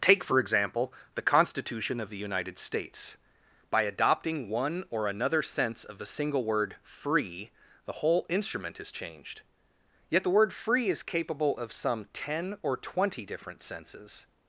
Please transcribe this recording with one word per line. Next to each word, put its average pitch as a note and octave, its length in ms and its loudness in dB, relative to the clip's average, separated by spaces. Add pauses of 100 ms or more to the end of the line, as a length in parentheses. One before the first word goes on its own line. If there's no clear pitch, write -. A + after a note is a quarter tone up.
Take, G3 220 6
for C3 160 4
example, G#2+ 540 2 (220)
the A2+ 60 -2
Constitution B2+ 760 2
of G#2+ 100 -6
the G#2+ 80 -8
United F#2+ 400 -4
States. - 600 -6 (520)
By A2 140 4
adopting A#2+ 680 0
one C#3+ 400 -2
or A2 180 0
another B2+ 340 0
sense A#2+ 420 -2
of G2+ 160 -12
the G#2 60 -8
single C#3+ 380 0
word G#2+ 400 0
"free," A2 680 -4 (340)
the - 80 -6
whole E3 340 2
instrument A2+ 520 -2
is - 120 -10
changed. E2 520 -12 (680)
Yet F#3 160 2
the F3+ 60 2
word G3+ 220 6
free A#3+ 360 2
is E3 160 0
capable D3+ 540 0
of A#2 140 -6
some A2+ 420 -2
ten F3 480 -4
or C3+ 140 2
twenty D#3 500 -2
different F2+ 360 -10
senses. - 640 -10 (220)